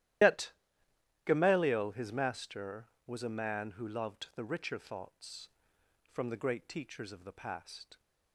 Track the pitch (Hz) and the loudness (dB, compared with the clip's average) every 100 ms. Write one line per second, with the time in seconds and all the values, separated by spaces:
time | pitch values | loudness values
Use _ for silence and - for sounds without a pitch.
0 | _ _ 202 - - _ _ _ _ _ | _ _ 8 8 -10 _ _ _ _ _
1 | _ _ - 151 180 185 156 113 104 110 | _ _ 2 6 8 6 6 4 0 -4
2 | 110 120 131 117 - 104 98 104 117 _ | -4 0 0 -2 -10 -8 -6 -8 -14 _
3 | - 120 120 110 110 104 107 95 113 110 | -10 -6 -4 -2 -2 -2 -4 -6 -6 -4
4 | 110 101 - - 113 - - 110 - 101 | -4 -6 -14 -10 -6 -6 -4 -8 -8 -10
5 | 92 _ - - - _ _ _ _ _ | -10 _ -16 -16 -16 _ _ _ _ _
6 | _ - 123 113 135 120 - 175 - - | _ -4 -4 0 -2 -2 -4 -8 -8 -10
7 | 104 95 92 - 117 87 - - - - | -12 -10 -14 -10 -8 -8 -10 -18 -18 -20
8 | _ _ _ | _ _ _